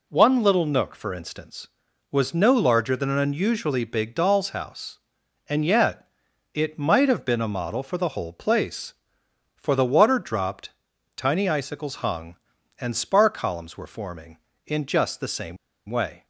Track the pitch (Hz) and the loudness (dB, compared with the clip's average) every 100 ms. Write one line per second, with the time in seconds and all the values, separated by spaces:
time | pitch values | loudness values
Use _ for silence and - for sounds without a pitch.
0 | _ 151 233 262 208 185 156 139 95 - | _ 6 6 6 4 4 2 0 0 -4
1 | 104 90 85 - 82 - - _ _ _ | -6 -6 -8 -14 -16 -18 -20 _ _ _
2 | _ 139 131 170 214 262 143 117 113 127 | _ -2 0 2 4 4 4 4 2 -2
3 | 139 139 143 143 202 226 156 131 110 113 | 0 0 -2 0 -2 -2 -2 -2 -2 -4
4 | 110 120 185 202 - 98 73 - - - | -4 -2 2 2 0 -8 -8 -12 -18 -18
5 | _ _ _ _ _ 147 151 226 151 - | _ _ _ _ _ -2 2 2 2 0
6 | _ _ _ _ _ 151 151 156 147 214 | _ _ _ _ _ -4 -4 -2 2 4
7 | 277 196 - 117 113 98 82 110 135 175 | 4 0 0 0 0 -2 -4 -6 -6 -4
8 | 170 - 85 - - 226 98 - - _ | -4 -4 -8 -6 0 0 0 -6 -14 _
9 | _ _ _ _ _ _ - 135 123 147 | _ _ _ _ _ _ 0 2 4 6
10 | 226 262 - 107 92 101 - _ _ _ | 6 4 -2 -2 -2 -6 -18 _ _ _
11 | _ - 131 170 202 151 135 143 143 - | _ -4 -2 0 0 -2 -6 -10 -10 -6
12 | 113 82 82 82 _ _ _ _ 123 110 | -6 -6 -10 -18 _ _ _ _ -6 -6
13 | - 190 214 - 107 85 82 - 82 - | 0 4 4 2 -4 -4 -10 -14 -14 -10
14 | 98 85 80 82 _ _ - 151 139 170 | -10 -10 -16 -20 _ _ -6 -6 0 0
15 | 113 - 127 - 87 82 _ _ - 120 | 0 -4 -8 -6 -8 -12 _ _ -6 -4
16 | 87 73 | -4 -6